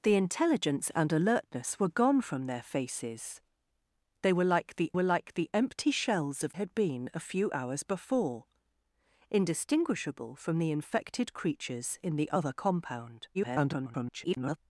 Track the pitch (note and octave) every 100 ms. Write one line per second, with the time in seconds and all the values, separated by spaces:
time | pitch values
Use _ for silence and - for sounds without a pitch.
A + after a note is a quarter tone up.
0 | G#3+ G3+ F#3 - E4 D4 D3+ C#3+ - E3
1 | D3+ D#3+ F#3+ A#3+ - B2 - - F#3+ -
2 | B3 C#4 - C3+ C3 B2 - C#3 B2+ -
3 | A#2+ A2+ - - _ _ _ _ _ _
4 | _ _ F#3+ F3+ F3+ E3+ - - E3+ F3+
5 | F3+ F3 - - E3 G#3 B3+ - D4+ -
6 | - F#3+ C#3+ C#3 D#3 E3 G3+ - F#3+ B2
7 | B2 E3 - F#3 G#3 C#3 B2+ C#3 - F#3+
8 | - C4 F3 A#2 - _ _ _ _ _
9 | _ _ _ G#3 F3 D#3+ - D#4 E4 F#3+
10 | - C#3+ A#2 C#3 - E3 E3 D3+ - -
11 | - - A#3+ - F3 D3 - A#2+ B2 -
12 | F#3 D3+ D3+ D3+ D3 - G3+ F3 - B2
13 | A#2 A#2 - F#3 G3+ C#3 C#3 C#3+ C3 B2+
14 | B2 - E3+ E3 B2+ D#3